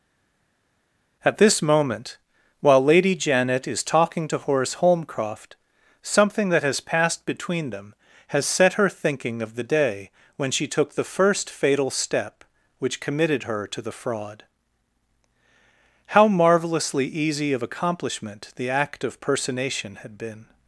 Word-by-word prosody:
At - - +2
this 210 0 +6
moment, 145 -8 0 0.4
while 135 -2 +7
Lady 180 +7 +5
Janet 130 -5 0
is - - -2
talking 165 0 +1
to 155 - -2
Horace 135 -1 -1
Holmcroft, 155 -12 -1 0.4
something 205 0 +2
that 165 -3 +3
has 140 -3 0
passed 165 0 0
between 170 -9 -5
them 100 +1 -14 0.4
has 145 -2 0
set 185 0 +4
her 200 -2 +3
thinking 135 - -5
of 110 +1 -9
the 120 - -6
day 110 -9 -1 0.3
when 135 -2 -3
she 150 +3 0
took 150 +1 -2
the - - -1
first 195 0 +1
fatal 140 -1 0
step - - -3 0.3
which 130 - -4
committed 150 -3 -1
her 105 -2 -6
to 120 - -9
the 110 -1 -9
fraud. 105 -4 -9 1.6
How 210 +1 +7
marvelously 170 -6 +2
easy 150 -2 -2
of 130 -3 -2
accomplishment 115 -8 -6
the 125 -1 -6
act 140 +2 -2
of - - -6
personation 130 -6 -3
had 115 -5 -18
been! 110 0 -13
145 Hz, 140 wpm, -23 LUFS, 120-170 Hz, 1.6 s, while